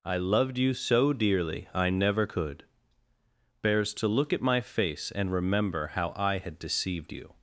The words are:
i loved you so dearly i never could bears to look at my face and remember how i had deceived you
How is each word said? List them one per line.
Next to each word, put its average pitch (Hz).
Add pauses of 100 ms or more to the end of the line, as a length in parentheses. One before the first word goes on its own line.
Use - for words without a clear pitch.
i 92
loved 113
you 127
so 127
dearly 95
i 92
never 101
could 78 (960)
bears 107
to -
look 127
at -
my 123
face 90
and 98
remember 92
how 85
i 98
had 85
deceived 82
you -